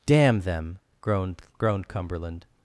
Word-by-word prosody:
"Damn 140 -7 +7
them!" 85 -1 -5 0.2
groaned 95 -4 -1 0.2
groaned 105 -4 +1
Cumberland. 85 -2 -7
95 Hz, 115 wpm, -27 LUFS, 85-105 Hz, 0.2 s, Damn